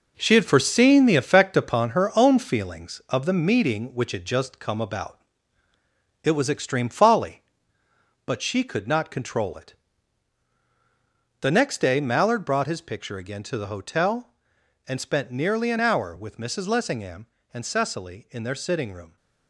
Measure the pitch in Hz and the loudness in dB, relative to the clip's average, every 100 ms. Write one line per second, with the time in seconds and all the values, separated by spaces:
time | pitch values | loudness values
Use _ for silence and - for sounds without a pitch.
0 | _ _ - 226 - 139 - - 254 277 | _ _ 4 4 6 2 4 4 6 8
1 | 254 156 - 185 196 151 - 120 117 127 | 6 4 6 4 6 0 0 -2 0 0
2 | 202 220 269 262 - 113 95 82 85 - | 0 4 6 4 2 -4 -4 -10 -14 -18
3 | _ 131 147 185 160 247 165 107 123 123 | _ -2 0 0 2 2 2 -2 -4 -4
4 | 117 98 87 127 123 _ - 107 107 101 | -4 -4 -2 -2 -2 _ -6 -4 -4 -6
5 | 82 _ _ _ _ _ _ _ _ _ | -8 _ _ _ _ _ _ _ _ _
6 | _ _ 151 151 139 143 - 127 120 - | _ _ -2 0 -2 -4 -4 -4 -4 4
7 | 214 214 90 - _ _ _ _ _ _ | 6 6 0 -10 _ _ _ _ _ _
8 | _ _ - 123 - 254 254 113 98 156 | _ _ -8 -6 -2 -4 -2 -6 -2 -2
9 | 151 147 117 117 101 76 - _ _ _ | -2 -8 -6 -4 -4 -6 -18 _ _ _
10 | _ _ _ _ _ _ _ _ _ _ | _ _ _ _ _ _ _ _ _ _
11 | _ _ _ _ 135 185 277 - 135 135 | _ _ _ _ 0 2 0 0 0 0
12 | 135 127 202 233 156 139 139 165 - 107 | 0 2 2 0 -2 -2 -2 -6 -8 -12
13 | - 98 92 101 104 117 98 104 - 160 | -10 -12 -10 -12 -6 -6 -6 -8 -6 0
14 | 185 240 - _ _ _ _ _ - 131 | 0 -2 -8 _ _ _ _ _ -10 -8
15 | - 151 123 123 170 220 233 226 233 175 | -2 -4 -4 -4 -2 -2 -2 0 2 0
16 | 92 85 107 - 117 - 185 233 - 127 | -2 -10 -14 -10 -8 -6 -2 -2 -2 -6
17 | 98 87 110 _ _ 123 - 220 220 113 | -8 -14 -20 _ _ -12 -4 -2 -2 -6
18 | 90 92 _ 123 113 139 - 170 117 90 | -10 -16 _ -8 -6 -6 -4 -4 -4 -10
19 | 82 _ _ _ | -18 _ _ _